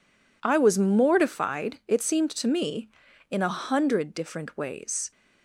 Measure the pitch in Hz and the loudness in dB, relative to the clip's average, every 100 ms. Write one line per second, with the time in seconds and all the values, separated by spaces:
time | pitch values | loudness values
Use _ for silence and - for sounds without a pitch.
0 | _ _ _ _ 226 302 240 185 196 208 | _ _ _ _ 0 6 4 4 4 4
1 | 269 359 294 - - 143 208 - - 240 | 6 4 2 0 -4 -2 -6 -8 -2 -2
2 | - 320 311 - 233 330 180 220 220 _ | 0 0 -2 -2 -2 -2 -2 -6 -12 _
3 | _ _ _ 196 180 185 - 269 302 214 | _ _ _ -2 -2 -4 -2 0 2 0
4 | 151 - 160 165 156 - 139 - - - | -2 -8 -10 -10 -10 -8 -8 -8 -8 -8
5 | - _ _ _ | -8 _ _ _